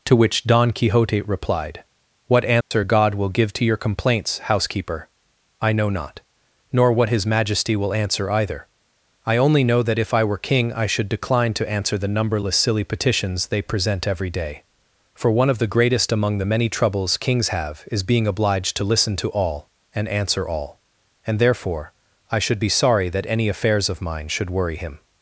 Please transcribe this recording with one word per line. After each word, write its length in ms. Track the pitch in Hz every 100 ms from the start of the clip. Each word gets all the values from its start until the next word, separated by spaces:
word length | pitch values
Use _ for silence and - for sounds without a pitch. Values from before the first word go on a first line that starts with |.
To 100 | -
which 300 | 120 110 -
Don 260 | 113 117 120
Quixote 500 | - 113 113 113 104
replied, 640 | 98 95 - 87 78 - _ _ _ _ _
"What 180 | 123
answer 380 | 120 117 - 110
God 320 | 95 110 107
will 160 | 101 98
give 220 | 92 107
to 120 | - 113
your 120 | 110
complaints, 600 | 113 101 131 113 - -
housekeeper, 680 | - 104 - 101 - 80 - _ _ _ _ _
I 100 | 110
know 180 | 107 104
not, 320 | 95 71 - _ _ _ _ _
nor 200 | 123 123
what 180 | 117 117
his 160 | 113 101
Majesty 500 | 110 104 104 - 107
will 180 | 98
answer 360 | 107 104 - 98
either; 380 | 107 98 78 - _ _ _ _ _ -
I 120 | 117
only 260 | 143 151
know 180 | 120 120
that 160 | 117 110
if 160 | 110
I 100 | 117
were 140 | 110 101
king 340 | - 131 117
I 140 | 113 107
should 240 | - 101
decline 440 | 107 - 123 120
to 160 | 107 104
answer 280 | 104 98 104
the 100 | 101
numberless 480 | 107 110 107 101 -
silly 280 | - 107
petitions 640 | 98 101 131 113 98 90 -
they 140 | 104
present 460 | - 107 95 95 101
every 220 | 92 92
day; 340 | 90 78 76 _ _ _ _ _
for 160 | - 120
one 200 | 110 135
of 80 | 120
the 100 | 110
greatest 460 | 117 120 120 -
among 240 | 110 104 104
the 80 |
many 260 | 98 113 113
troubles 480 | - 113 98 92 -
kings 300 | - 123 110
have 360 | 90 76 76 -
is 140 | 107
being 240 | 92 120 107
obliged 480 | 95 104 98 90 -
to 80 |
listen 320 | 101 110 - 101
to 160 | 110
all 360 | 104 87 76 - _ _ 107
and 120 | 107
answer 380 | 104 98 - 82
all, 320 | 78 71 - _ _ _ _ -
and 140 | 107
therefore 520 | 120 120 95 80 76 _ _ _ _
I 80 | 110
should 220 | - 110
be 100 | 104
sorry 400 | - 131 110 92
that 160 | 95 -
any 220 | 113 110
affairs 420 | 95 113 107 101
of 100 | 87
mine 280 | 85 80 76
should 240 | - 95
worry 240 | 92 87 78
him." 240 | 85 73 _ _